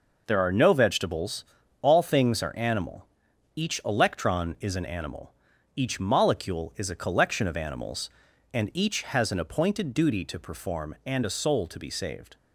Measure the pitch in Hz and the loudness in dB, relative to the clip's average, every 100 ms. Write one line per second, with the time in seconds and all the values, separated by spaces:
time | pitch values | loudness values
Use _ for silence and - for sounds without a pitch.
0 | _ _ - 101 92 95 170 151 110 - | _ _ 0 2 4 6 6 6 4 4
1 | 90 80 90 - - _ _ _ 135 165 | -4 -4 -4 -8 -14 _ _ _ 6 6
2 | 165 143 123 113 85 - 117 110 82 95 | 6 4 4 2 -2 -2 0 0 -2 -8
3 | _ _ _ _ _ - 160 - - 107 | _ _ _ _ _ -6 -4 -4 -2 2
4 | 190 - 113 90 85 80 104 92 80 85 | 2 2 0 2 -2 -4 -4 -4 -4 -6
5 | 78 - - _ _ _ _ - 127 - | -6 -10 -16 _ _ _ _ -6 -4 -2
6 | 98 143 208 117 - 85 82 - 95 85 | 2 4 4 2 -2 -4 -6 -6 -8 -6
7 | 101 95 180 - 95 80 78 65 52 - | -2 0 0 0 -2 -2 -6 -6 -8 -8
8 | - _ _ _ _ 120 107 170 208 - | -12 _ _ _ _ -4 -2 -2 -2 -4
9 | - 131 110 95 78 - 180 208 160 117 | -2 0 0 -2 -2 0 0 0 -2 2
10 | 160 104 82 87 - 80 95 82 76 71 | 2 0 -4 -10 -12 -10 -6 -4 -6 -10
11 | 131 131 107 - 156 135 85 - 65 - | -6 -2 -2 -2 0 0 0 -8 -8 -6
12 | 87 50 - - _ | -6 -8 -14 -20 _